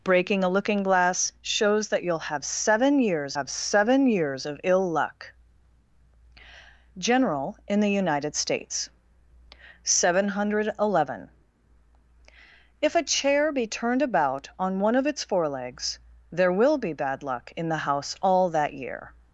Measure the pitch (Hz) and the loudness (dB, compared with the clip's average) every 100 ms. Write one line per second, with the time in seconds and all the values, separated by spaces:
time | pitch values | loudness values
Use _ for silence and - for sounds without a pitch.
0 | - 180 180 196 185 190 202 202 190 185 | 4 2 2 0 2 0 0 -2 2 2
1 | 180 180 - _ - - 214 214 208 190 | 2 0 -4 _ -6 0 2 0 0 -4
2 | 175 160 - 151 - - - 214 269 285 | -2 -4 -4 -6 -4 -2 2 4 4 4
3 | 226 160 139 143 - - - 208 214 262 | 2 0 -2 -6 -6 -8 0 2 4 4
4 | 269 208 147 135 151 143 185 185 190 156 | 4 2 0 -4 -8 -6 0 2 2 -2
5 | 113 - - _ _ _ _ _ _ _ | -2 -6 -20 _ _ _ _ _ _ _
6 | _ _ - - - - - _ _ 190 | _ _ -20 -20 -20 -20 -20 _ _ -6
7 | 180 247 247 143 151 - - 202 208 202 | 0 2 2 0 -4 -10 -2 0 2 2
8 | 180 147 147 - - 147 - - - _ | 0 0 -2 -6 -4 -4 -4 -8 -8 _
9 | _ _ _ - - - - - - - | _ _ _ -20 -20 -20 -20 -10 -2 2
10 | 190 175 202 196 208 208 214 - 208 180 | 4 2 0 -2 -2 0 -2 0 0 2
11 | 143 107 69 _ _ _ _ _ _ _ | 0 -4 -14 _ _ _ _ _ _ _
12 | _ _ - - - - _ _ 302 339 | _ _ -20 -20 -20 -20 _ _ 0 2
13 | 294 - 277 285 302 269 220 - 233 254 | 0 0 2 2 2 0 -4 -4 -2 0
14 | 285 185 139 135 - - 185 190 208 247 | 2 2 2 0 -8 -6 -4 0 2 2
15 | 277 294 - 190 156 135 127 123 - - | 0 -4 -2 0 0 -4 -10 -8 -10 -10
16 | - - _ 165 185 185 262 302 196 143 | -18 -20 _ 0 2 4 2 2 -2 -4
17 | 139 135 139 123 - - 165 156 147 143 | -4 -4 -6 -6 -8 -8 -4 -2 -2 -2
18 | - - 190 185 185 160 147 139 123 - | -4 -2 2 2 2 0 -2 -4 -10 -12
19 | - - _ | -14 -20 _